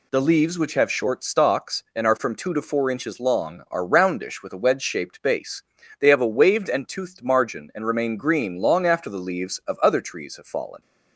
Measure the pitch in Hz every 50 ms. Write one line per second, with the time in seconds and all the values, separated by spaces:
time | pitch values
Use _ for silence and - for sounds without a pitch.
0 | _ _ - 135 135 156 165 156 151 165 180 175 156 - - 139 117 101 - -
1 | - 107 - - - - - 160 151 120 101 131 - - - - _ _ _ 113
2 | 113 110 110 - - 131 110 - - 185 165 147 143 - - 143 135 131 127 127
3 | - 113 98 - 120 127 123 101 82 80 82 - - _ - 90 90 90 123 165
4 | 190 190 156 107 65 62 - - - 92 101 92 104 127 135 135 - - - 101
5 | 90 90 _ - _ 135 117 - - - - - _ _ _ _ - - - _
6 | 143 143 143 127 127 113 107 123 156 185 208 220 196 156 123 139 123 - - 190
7 | 190 180 - - 120 127 131 131 123 110 - 78 73 76 _ 107 110 113 113 117
8 | 117 113 113 101 113 151 165 156 120 95 87 87 101 127 160 185 180 170 170 165
9 | - - 98 92 90 92 90 90 92 95 - - _ - - - - 220 175 127
10 | - - - 85 73 71 - - - - - 73 64 50 50 - _ _ _ _
11 | _ _ _